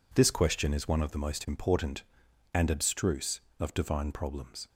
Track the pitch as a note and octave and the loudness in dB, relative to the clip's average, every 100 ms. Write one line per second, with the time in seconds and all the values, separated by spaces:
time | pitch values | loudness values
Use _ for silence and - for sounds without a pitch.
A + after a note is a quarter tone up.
0 | _ - C3 - E2 - D#2 D2 - D#2 | _ 4 4 4 2 2 0 0 0 0
1 | D#2 D2 D2 D2 - D2 - F2+ D2 C2+ | 0 -2 -4 -4 -6 -4 2 2 0 -8
2 | - _ _ _ _ F2 E2 D#2 - - | -14 _ _ _ _ 0 2 2 -2 0
3 | G2 C#2 - - _ _ D#2 - - D2 | 0 0 -4 -8 _ _ -4 -2 -2 -2
4 | D2 - C#2+ C#2+ C2 - - | -2 -4 -6 -6 -12 -14 -16